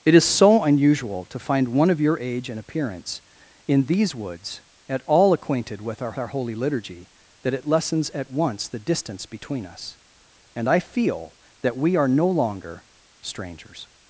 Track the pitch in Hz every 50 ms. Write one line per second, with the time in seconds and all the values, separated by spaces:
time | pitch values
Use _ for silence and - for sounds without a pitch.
0 | _ 156 160 170 - - - - 190 202 220 226 170 147 143 139 143 147 151 139
1 | 131 104 101 92 90 _ - 123 - - 139 135 131 120 117 139 156 185 180 147
2 | 151 151 165 113 120 127 123 123 123 - 117 107 104 - - 160 147 113 95 87
3 | - - - - _ _ _ _ - _ _ _ _ - 143 139 131 117 170 196
4 | 220 175 - 120 104 92 85 85 - - - - _ _ _ _ _ - 135 127
5 | - - 151 165 196 196 175 - - - 143 123 113 - 113 98 107 113 107 -
6 | 127 113 98 139 123 113 - 139 123 117 110 110 123 147 147 120 101 - 90 85
7 | 90 _ _ _ _ _ _ _ _ 131 127 131 135 147 151 160 - - 165 160
8 | 151 - - 151 135 - 127 143 165 143 104 101 - - - 113 104 - 165 -
9 | - - 104 95 - - 113 107 - - 147 127 107 87 - - - - - _
10 | _ _ _ _ _ _ _ _ _ _ _ 123 113 127 156 180 - - - 240
11 | 240 175 98 80 82 80 _ _ _ _ _ _ - 127 117 127 143 170 185 165
12 | 143 131 131 147 165 185 185 160 127 110 101 95 87 85 85 87 _ _ _ _
13 | _ _ _ _ - - - - 98 87 85 78 - - - - - _ _ _
14 | _